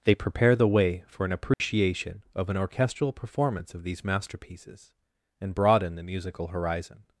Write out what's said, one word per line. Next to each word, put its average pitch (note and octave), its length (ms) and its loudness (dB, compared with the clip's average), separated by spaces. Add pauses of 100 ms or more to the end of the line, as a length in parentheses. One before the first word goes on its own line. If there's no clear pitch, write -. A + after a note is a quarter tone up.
They G#2 120 6
prepare A#2+ 400 4
the A#2 120 4
way F#2+ 380 4
for - 200 -6
an F#2 60 -2
appreciation F#2 920 -2 (100)
of F#2+ 160 -4
an F#2+ 80 -2
orchestral C3 560 -2
performance A#2 640 -4
of E2+ 80 -12
these F2 200 -6
masterpieces, - 880 -8 (460)
and G2 140 -6
broaden G2 420 4
the E2 80 -10
musical F2+ 440 -6
horizon. E2+ 560 -6 (160)